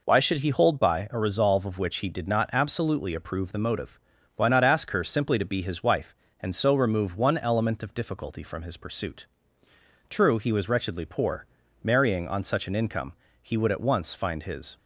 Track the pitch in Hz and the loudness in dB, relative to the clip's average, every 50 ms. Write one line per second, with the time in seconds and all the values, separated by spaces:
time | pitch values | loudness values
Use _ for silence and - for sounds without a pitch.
0 | _ - 110 131 131 - 170 143 139 151 131 - 170 165 151 135 113 87 82 82 | _ 6 4 4 6 2 0 0 0 0 2 4 4 4 4 4 2 2 2 0
1 | 101 - - 117 107 107 98 107 107 101 98 98 92 98 87 92 95 87 - - | -4 -4 -4 -2 -2 0 2 2 4 4 4 2 0 -4 -4 -2 -2 -2 -2 -4
2 | - 92 85 92 80 90 104 107 107 - - 127 143 147 - - 165 156 151 139 | -6 -6 -6 -6 -2 0 0 0 0 0 0 0 0 0 0 0 0 0 0 -2
3 | - 95 80 80 - - 92 95 95 87 - 104 107 117 113 73 69 - - _ | -2 -4 -6 -6 -6 -4 -4 -4 -4 -4 -4 -4 -2 -2 -2 -4 -6 -10 -14 _
4 | _ _ _ _ _ _ _ - 107 117 127 127 127 131 151 160 - - - 92 | _ _ _ _ _ _ _ 0 2 4 6 6 6 4 4 2 0 -2 -4 -4
5 | 87 - - 143 143 143 139 107 98 95 98 95 87 98 87 - - 120 104 76 | -2 0 -2 -2 0 2 0 0 0 -2 -4 -4 -4 -4 -6 0 2 2 2 2
6 | 71 - _ _ _ _ _ _ - 95 90 - - 139 143 135 127 113 110 107 | -2 -10 _ _ _ _ _ _ -6 -4 -2 2 4 4 4 4 2 2 2 2
7 | 104 95 87 98 120 139 160 165 - 120 117 113 113 113 110 - - 104 _ - | 0 -2 -2 0 0 0 0 0 0 0 0 2 2 0 -2 -2 -6 -8 _ -8
8 | 117 - 95 - - 73 - - 78 - - 80 82 85 78 - - 78 - - | -6 -6 -8 -8 -8 -10 -10 -12 -12 -10 -10 -10 -8 -10 -10 -12 -12 -10 -8 -6
9 | 104 82 - - - _ _ _ _ _ _ _ _ _ _ _ _ _ _ _ | -6 -6 -8 -12 -20 _ _ _ _ _ _ _ _ _ _ _ _ _ _ _
10 | _ _ - - 202 160 117 110 - 120 107 104 90 98 120 120 - - 85 87 | _ _ 2 4 4 4 4 2 2 0 0 0 2 2 0 0 0 -2 -4 -6
11 | 80 - - - 123 90 - - - _ _ _ _ _ _ _ - 107 117 131 | -8 -6 -2 -2 0 0 -2 -4 -10 _ _ _ _ _ _ _ -2 2 2 4
12 | 139 117 95 90 87 67 92 101 98 - - 98 - 92 98 107 113 107 - 85 | 4 2 2 0 -2 -2 -4 -4 -2 -2 -4 -4 -2 -2 -2 -2 -2 -2 -2 -6
13 | 65 69 - _ _ _ _ _ _ - 120 110 110 110 98 - - 127 131 101 | -8 -8 -12 _ _ _ _ _ _ -4 -2 0 0 0 0 0 0 0 0 0
14 | 82 - - - 101 90 82 78 76 - 78 67 - - - _ _ | -2 -4 -4 -4 -4 -4 -4 -4 -6 -6 -8 -6 -6 -8 -10 _ _